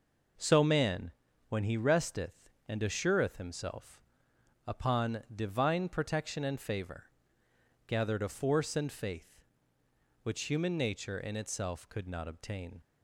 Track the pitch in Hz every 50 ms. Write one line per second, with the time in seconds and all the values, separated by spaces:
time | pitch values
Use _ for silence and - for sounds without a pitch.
0 | _ _ _ _ _ _ _ - - - 165 151 151 151 156 151 131 104 90 95
1 | 92 87 - _ _ _ _ _ _ _ 113 110 101 107 113 113 110 135 156 170
2 | - - - 104 85 - - _ - - _ _ _ - 107 107 107 101 - -
3 | - 175 196 190 131 92 - - 95 87 87 - - - - - - - - -
4 | _ _ _ _ _ _ _ _ _ _ _ _ _ - 107 - - 127 123 120
5 | 117 113 113 110 - - 110 101 110 101 98 120 131 151 165 180 185 175 - -
6 | 151 - 160 156 - - - 151 143 139 139 131 - - 107 98 92 90 - -
7 | - _ _ _ _ _ _ _ _ _ _ _ _ _ _ _ _ - 120 113
8 | 113 104 110 101 104 95 - - - 135 143 156 151 - - 156 147 143 - -
9 | - 101 90 82 - - - - _ _ _ _ _ _ _ _ _ _ _ _
10 | _ _ _ _ _ 113 107 - - - 147 151 170 180 175 160 131 110 98 -
11 | - - 98 95 - 107 104 107 104 - - - 101 90 87 - - _ - 110
12 | 92 92 90 85 80 82 82 - - - 104 95 87 85 90 87 - _ _ _